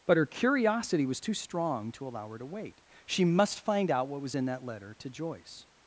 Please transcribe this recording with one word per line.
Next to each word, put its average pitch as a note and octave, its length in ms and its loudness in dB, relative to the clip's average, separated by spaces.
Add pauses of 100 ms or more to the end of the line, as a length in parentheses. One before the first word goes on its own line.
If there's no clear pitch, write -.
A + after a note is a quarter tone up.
But E3+ 120 6
her D#3+ 80 6
curiosity A3 800 2
was B2+ 140 -2
too A3 160 -2
strong C3+ 580 -4
to C#3 140 -10
allow A2 220 -10
her A2+ 80 -12
to B2 80 -10
wait. D#3+ 360 -12 (240)
She - 200 2
must F3+ 360 4
find G3+ 300 2
out C3 160 2
what C#3+ 140 -6
was C#3 140 -6
in C3 120 0
that B2+ 180 -4
letter A2 320 -10
to - 160 -12
Joyce. C#3 580 -12 (180)